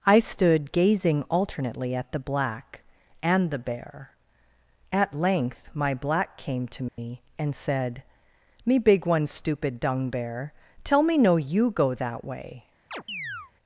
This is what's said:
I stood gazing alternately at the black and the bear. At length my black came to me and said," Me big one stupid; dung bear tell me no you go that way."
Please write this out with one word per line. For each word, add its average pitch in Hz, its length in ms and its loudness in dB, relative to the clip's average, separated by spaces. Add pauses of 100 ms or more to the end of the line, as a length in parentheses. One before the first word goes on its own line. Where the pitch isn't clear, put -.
I 208 140 8
stood 165 520 2
gazing 175 580 2
alternately 127 640 -2
at 123 180 -6
the 151 80 -4
black 131 640 -6 (400)
and 180 300 2
the 143 80 -4
bear. 123 500 -8 (840)
At 196 240 0
length 151 580 -2
my 143 200 -2
black 143 440 -2
came 127 320 -4
to - 140 -8
me 123 380 -8 (160)
and 147 180 -2
said," 131 480 -4 (640)
Me 254 140 4
big 202 260 4
one 160 220 2
stupid; 143 520 -4
dung 131 300 0
bear 120 440 -6 (300)
tell 285 200 4
me 330 140 2
no 202 180 6
you 170 360 0
go 135 220 0
that 120 300 -6
way." 127 420 -12 (1000)